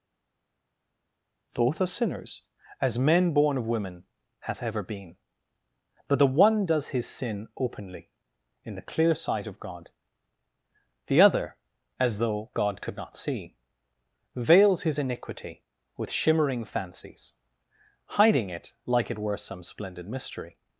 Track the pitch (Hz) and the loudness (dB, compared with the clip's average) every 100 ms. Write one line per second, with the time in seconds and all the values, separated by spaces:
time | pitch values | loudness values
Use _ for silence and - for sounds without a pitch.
0 | _ _ _ _ _ _ _ _ _ _ | _ _ _ _ _ _ _ _ _ _
1 | _ _ _ _ _ - 120 165 185 - | _ _ _ _ _ 0 0 0 -2 0
2 | 214 107 - - _ _ - - 135 110 | -2 -2 -6 -8 _ _ -20 -4 -2 2
3 | 135 175 180 143 147 135 113 113 98 87 | 4 4 4 4 2 0 0 -2 -2 -8
4 | - _ _ _ - 101 120 107 95 101 | -18 _ _ _ -8 -4 -4 -4 -6 -8
5 | 95 - _ _ _ _ _ _ _ _ | -10 -18 _ _ _ _ _ _ _ _
6 | _ 135 139 131 208 220 180 156 - 127 | _ 4 4 6 4 4 0 0 0 -2
7 | 113 - 120 104 113 - 127 - 98 90 | 0 -2 -2 -4 -8 -4 -4 -4 -10 -12
8 | - _ _ _ _ _ 113 98 - - | -14 _ _ _ _ _ -10 -10 -6 2
9 | 165 156 - 110 101 95 98 87 85 _ | 2 2 0 -4 -4 -8 -10 -10 -14 _
10 | _ _ _ _ _ _ _ _ _ _ | _ _ _ _ _ _ _ _ _ _
11 | - 139 196 117 78 - _ _ _ _ | 0 6 6 4 -4 -10 _ _ _ _
12 | 127 104 113 104 110 123 104 92 - 101 | -2 2 0 0 -4 0 0 -2 -8 -8
13 | 90 - - 120 85 _ _ _ _ _ | -8 -4 -4 -4 -8 _ _ _ _ _
14 | _ _ _ 123 120 180 208 180 165 143 | _ _ _ -6 6 6 8 4 0 -2
15 | 135 123 - 107 85 82 _ _ _ - | -2 -6 -8 -10 -12 -14 _ _ _ -8
16 | 110 - - 160 147 127 110 110 92 - | -4 0 2 2 2 -2 -4 -6 -6 -10
17 | 95 - - _ _ _ _ _ _ _ | -12 -12 -14 _ _ _ _ _ _ _
18 | _ - 220 151 98 85 - _ - 123 | _ 2 4 4 0 -8 -10 _ 0 0
19 | 117 110 104 104 - 92 - - 98 90 | 0 -4 -2 -4 -4 -6 -8 -6 -8 -8
20 | 87 131 - - 85 _ _ | -8 -6 -6 -8 -12 _ _